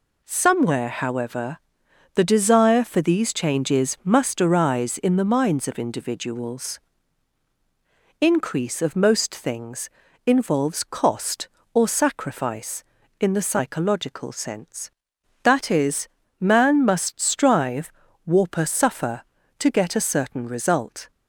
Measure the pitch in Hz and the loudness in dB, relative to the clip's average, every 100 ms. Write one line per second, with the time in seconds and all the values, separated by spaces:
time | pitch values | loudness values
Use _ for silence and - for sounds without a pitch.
0 | _ _ _ - 359 370 226 135 120 - | _ _ _ 0 2 4 2 0 -2 -4
1 | 127 127 120 123 120 160 _ _ _ _ | -4 -4 -4 -4 -6 -10 _ _ _ _
2 | _ - 185 220 202 226 226 233 240 190 | _ -2 2 2 4 6 6 4 2 0
3 | 165 180 220 - 165 135 131 135 131 - | 2 0 0 -2 0 0 2 0 0 -4
4 | 180 254 262 - 175 175 156 123 123 - | 2 2 2 0 2 4 2 0 -4 -4
5 | 190 180 196 247 254 147 - 123 120 123 | 0 0 2 2 2 0 -4 -6 -8 -6
6 | 123 117 123 117 120 131 - - _ _ | -8 -8 -6 -6 -8 -8 -10 -12 _ _
7 | _ _ _ _ _ _ _ _ _ _ | _ _ _ _ _ _ _ _ _ _
8 | _ _ 320 339 - 143 123 - 160 185 | _ _ 2 2 0 -4 -4 -4 -2 2
9 | 202 220 - - 143 117 117 123 - _ | 2 2 -2 -6 -6 -6 -10 -12 -14 _
10 | _ _ - 254 - 143 147 - - - | _ _ 2 2 2 0 0 -4 -10 0
11 | 202 - - - - _ _ 233 226 - | 0 0 -8 -8 -12 _ _ 0 0 2
12 | 294 - - - 127 110 - - _ _ | 0 -2 -12 -6 -6 -6 -12 -12 _ _
13 | _ _ 196 196 - - 127 - 180 202 | _ _ -2 0 -2 -4 -4 -4 -2 -2
14 | - - 123 - - 107 - - - _ | -4 -10 -12 -10 -10 -12 -14 -16 -16 _
15 | _ _ _ _ 240 262 - 170 143 143 | _ _ _ _ 2 2 2 0 0 -2
16 | - _ _ _ 190 226 262 294 247 180 | -10 _ _ _ 2 4 4 4 2 0
17 | - - - - 277 202 127 123 156 _ | -4 -4 -4 2 4 4 2 -4 -10 _
18 | _ _ - 180 190 - 160 - 254 - | _ _ 0 2 2 -2 -4 0 0 0
19 | 123 117 _ _ _ _ 285 - 175 220 | -6 -6 _ _ _ _ 0 2 0 -2
20 | - 151 127 131 120 120 - 165 110 - | -2 -2 -2 -6 -8 -4 0 0 -2 -14
21 | - _ | -20 _